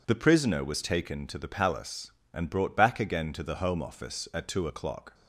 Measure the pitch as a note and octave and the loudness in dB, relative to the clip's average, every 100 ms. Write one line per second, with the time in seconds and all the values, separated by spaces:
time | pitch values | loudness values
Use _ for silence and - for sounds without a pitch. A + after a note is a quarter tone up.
0 | - A2+ D3+ D#3+ C3+ D2+ C2+ D2+ - F2 | 0 4 6 6 6 2 0 -4 0 -2
1 | - C#2+ C#2+ - E2 - F#2 B1+ G#1 - | -2 -8 -8 -10 -8 0 0 0 -8 -12
2 | - _ _ - D#2+ F#2+ F#2+ - G#2+ - | -14 _ _ -6 -2 0 0 6 4 4
3 | G#2 E2+ D#2+ D2 D#2 D2+ F#2 F2 B1+ - | -2 -2 -4 -6 -6 -2 -2 -2 -4 -10
4 | B1 - - E2 - G2 D#2+ - - - | -10 -10 -8 -8 -4 -2 -2 -4 -8 -8
5 | - _ | -14 _